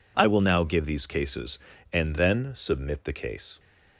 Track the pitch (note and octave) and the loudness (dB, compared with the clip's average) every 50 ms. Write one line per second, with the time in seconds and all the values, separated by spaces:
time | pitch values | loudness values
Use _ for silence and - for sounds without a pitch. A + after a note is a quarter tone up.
0 | _ _ _ - B2 G#2+ G#2 G#2 G2 F#2+ F2+ F2 E2+ D#2+ F#2 E2+ D2+ D2+ D2+ C#2+ | _ _ _ 2 4 4 6 4 4 4 4 4 2 2 0 0 0 0 -4 -4
1 | - - - D2+ C#2 C#2 - B1 A#1+ - - - - - - - - - - F2 | -6 -4 -4 -4 -2 -2 -4 -6 -6 -10 -10 -12 -14 -20 -20 -20 -14 -4 -2 -2
2 | D#2+ D#2 D2+ D#2+ F2 F#2 G#2 A#2+ B2+ C#3 C3 - - - D#2 C2 C2+ C#2+ D2 - | 0 0 2 2 2 4 2 0 -2 -6 -6 -6 -2 -2 0 0 0 -4 -6 -4
3 | _ D2 C#2+ - - A#1+ G#1 - - - - - _ _ _ _ _ _ _ | _ -8 -8 -6 -8 -8 -8 -8 -10 -12 -14 -16 _ _ _ _ _ _ _